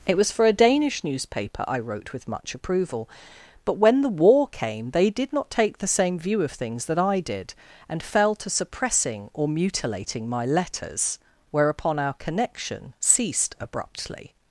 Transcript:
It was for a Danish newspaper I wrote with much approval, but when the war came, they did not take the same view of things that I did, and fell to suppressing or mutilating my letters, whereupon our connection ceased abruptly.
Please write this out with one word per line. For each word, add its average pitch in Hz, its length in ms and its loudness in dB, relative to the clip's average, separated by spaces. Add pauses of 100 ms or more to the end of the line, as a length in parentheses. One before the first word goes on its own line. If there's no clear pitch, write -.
It 180 120 2
was 208 140 2
for 226 140 4
a 220 80 6
Danish 262 500 4
newspaper 135 640 -6
I 127 120 -2
wrote 110 340 -8
with 127 140 -10
much - 280 -8
approval, 160 540 -4 (560)
but 185 120 0
when 226 240 6
the 277 80 2
war 220 380 6
came, 113 420 -6
they 175 200 4
did 247 220 -4
not 285 200 -2
take - 260 0
the 196 100 -6
same 180 300 2
view 190 240 -2
of 143 100 0
things 117 340 -6
that 160 120 0
I 196 220 2
did, 101 340 -6 (340)
and 160 140 -6
fell 208 340 2
to - 140 -12
suppressing 123 840 -2
or 151 140 0
mutilating 131 800 -2
my 120 180 -4
letters, 131 760 -4 (320)
whereupon 151 480 0
our 143 140 -2
connection 156 840 -6
ceased - 600 0
abruptly. - 760 -10 (160)